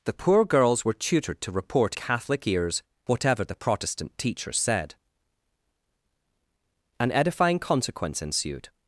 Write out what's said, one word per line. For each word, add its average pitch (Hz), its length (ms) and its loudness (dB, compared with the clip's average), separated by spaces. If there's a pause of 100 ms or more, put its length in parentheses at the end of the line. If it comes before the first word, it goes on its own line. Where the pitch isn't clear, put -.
The 131 80 -2
poor 202 320 4
girls 123 400 4
were 110 100 0
tutored - 480 -2
to 98 100 -8
report 101 440 0
Catholic - 540 -4
ears 87 360 0 (240)
whatever 120 380 2
the 90 100 -6
Protestant - 600 -4
teacher - 360 -6
said. 92 420 -2 (2000)
An 120 140 0
edifying 175 460 2
consequence 123 640 -2
ensued. 73 480 -6 (180)